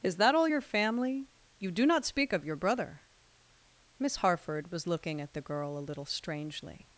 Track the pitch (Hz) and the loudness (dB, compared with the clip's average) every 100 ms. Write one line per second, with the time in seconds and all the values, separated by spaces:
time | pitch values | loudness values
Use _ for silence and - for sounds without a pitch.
0 | - 170 220 320 320 302 - 214 214 233 | -2 4 4 6 4 2 0 0 2 2
1 | 254 269 269 _ _ _ 190 175 277 330 | 0 -2 -8 _ _ _ -4 4 4 4
2 | - - 277 180 143 151 180 247 135 151 | 2 0 0 0 -2 -2 0 0 -2 -10
3 | _ _ _ _ _ _ _ _ _ _ | _ _ _ _ _ _ _ _ _ _
4 | 269 - 190 170 - 151 170 170 175 165 | -2 2 4 2 0 -6 -4 -6 -2 -2
5 | 165 151 143 151 - 147 143 147 143 143 | -2 -6 -6 -8 -6 -4 -4 -6 -6 -8
6 | 143 - - 147 151 147 - - - | -6 -8 -6 -6 -6 -8 -12 -16 -20